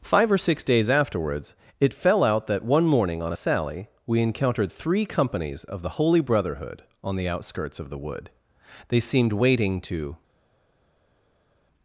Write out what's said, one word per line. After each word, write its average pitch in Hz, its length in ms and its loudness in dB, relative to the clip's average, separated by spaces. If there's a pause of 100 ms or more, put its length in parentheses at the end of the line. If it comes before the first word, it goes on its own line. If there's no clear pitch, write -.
Five 220 300 2
or 196 60 4
six 165 260 0
days 113 260 4
afterwards, 82 640 -2 (240)
it 139 140 4
fell 190 300 2
out 110 240 2
that 104 180 -2
one 147 200 4
morning, 98 360 2
on 85 120 -4
a 85 60 -4
sally, 87 540 -4 (160)
we 117 160 0
encountered 113 500 0
three 196 340 -2
companies 85 600 -2
of 95 160 -10
the 85 160 -6
Holy 165 240 4
Brotherhood, 87 640 -2 (200)
on 95 120 -4
the 92 120 -2
outskirts 87 520 -6
of 73 100 -10
the 71 80 -10
wood. 71 320 -10 (600)
They 120 100 2
seemed 117 340 2
waiting 104 480 2
to 76 360 -6 (1700)